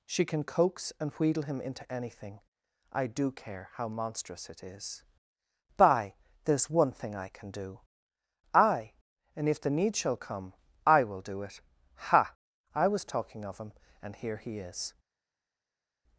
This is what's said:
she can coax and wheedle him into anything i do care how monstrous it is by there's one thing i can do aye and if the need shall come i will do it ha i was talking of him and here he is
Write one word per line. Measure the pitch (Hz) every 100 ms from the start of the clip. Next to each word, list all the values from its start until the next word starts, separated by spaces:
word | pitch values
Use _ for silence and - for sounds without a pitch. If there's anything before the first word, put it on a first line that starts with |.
she | - -
can | 170 156
coax | 147 - 180 - - -
and | 151
wheedle | - 160 156
him | 143 131
into | 131 127 -
anything | 127 120 - 104 101 _ _ _ _ _
i | 139 127
do | 143 139
care | 131 - 95 95
how | - 117
monstrous | 113 113 107 - 87 -
it | 82
is | 92 98 - - _ _ _ _ _ _ _ -
by | 185 127 101 - _ _
there's | - 143 -
one | 165 151
thing | - 113
i | 104 95
can | - 101
do | 101 95 95 _ _ _ _ _ _ _
aye | 165 214 147 110 _ _ _ _
and | - 151
if | 147
the | 147
need | 147 208
shall | 208 151 120
come | - 101 92 _ _ _
i | - 156
will | 113 95
do | 98 98
it | 101 - _ _ _
ha | - - 160 107 _ _ _ _
i | 151 185
was | 208
talking | - 127 - 113
of | 101 95
him | 107 - _ _
and | 104
here | 104 117 107
he | 123 107
is | 90 - - _ _ _ _ _ _ _ _ _ _ _ _